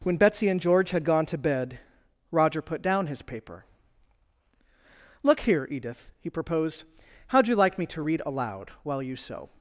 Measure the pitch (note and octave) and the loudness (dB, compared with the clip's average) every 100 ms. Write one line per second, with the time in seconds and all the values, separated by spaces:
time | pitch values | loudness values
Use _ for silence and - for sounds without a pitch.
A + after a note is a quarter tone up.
0 | F#3 F3 G#3 - G3+ F#3 F3 F3+ F#3 F3+ | 0 4 4 4 0 2 4 4 4 -2
1 | D3+ D#3+ D#3+ D3+ D3 C3 B2+ B2 _ _ | 2 2 0 -2 -2 -2 -4 -10 _ _
2 | _ _ _ E3 D#3 D#3 - E3 F#3 G3 | _ _ _ 2 2 2 -6 -4 0 0
3 | E3 C3+ - A#2 - F2 - _ _ _ | -2 -8 -10 -12 -12 -18 -20 _ _ _
4 | _ _ _ _ _ _ _ _ _ - | _ _ _ _ _ _ _ _ _ -20
5 | - _ C#4 D4 B3 E3 C3+ C3+ A#2 A#2+ | -20 _ 2 4 4 2 0 -8 -8 -12
6 | - _ E3+ E3 D#3 E3 D#3+ - - _ | -20 _ -8 -8 -2 0 0 -4 -18 _
7 | - - - C4 A3+ A3 F#3+ - E3+ D#3+ | -20 -20 2 2 4 4 2 2 -6 -4
8 | D3+ D#3+ - C3+ A#2 G2 G2 - D3 C#3 | -4 -2 -2 -4 -4 -6 -14 -12 -6 -6
9 | C3 B2+ - G#2 - _ | -6 -8 -10 -12 -14 _